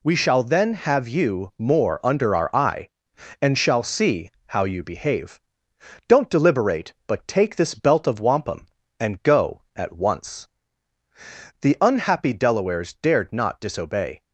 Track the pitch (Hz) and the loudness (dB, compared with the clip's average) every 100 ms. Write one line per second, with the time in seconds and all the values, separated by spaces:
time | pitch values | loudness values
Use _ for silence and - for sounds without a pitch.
0 | 147 170 - 131 120 160 226 214 156 143 | 0 0 2 2 2 0 0 -2 -2 -2
1 | 117 147 139 92 95 - 113 160 104 80 | -2 -2 -2 -2 -6 -6 0 2 2 0
2 | 123 143 120 90 82 131 135 - - _ | -2 0 0 0 0 0 0 -4 -14 _
3 | _ _ - - 139 135 - 120 - - | _ _ -20 -2 0 2 2 0 -2 -2
4 | 214 92 87 _ _ 104 98 90 85 85 | 0 0 -8 _ _ -2 -2 -4 -8 -6
5 | 147 104 - - _ _ _ _ - - | -2 -4 -6 -20 _ _ _ _ -20 -20
6 | - 247 262 170 170 127 104 80 - _ | 4 4 6 4 4 4 0 -2 -6 _
7 | - 104 - 190 208 - 160 - 143 156 | -6 -6 -2 0 0 0 -2 0 2 2
8 | 151 107 110 143 131 78 - _ _ _ | 0 0 0 0 -4 -10 -14 _ _ _
9 | 113 95 147 147 80 - _ - 90 85 | -6 -2 2 4 2 -6 _ -10 -10 -2
10 | 98 90 - - - _ _ _ _ _ | -2 -2 -8 -18 -20 _ _ _ _ _
11 | _ _ - - - _ 139 - 226 262 | _ _ -20 -20 -20 _ 0 4 2 2
12 | 196 175 135 107 123 110 92 85 87 - | 0 0 -2 0 0 0 -2 -4 -6 -4
13 | 151 143 92 110 110 - 104 - 80 104 | 0 0 -2 -4 -4 -4 -8 -8 -6 -4
14 | 73 - _ | -6 -10 _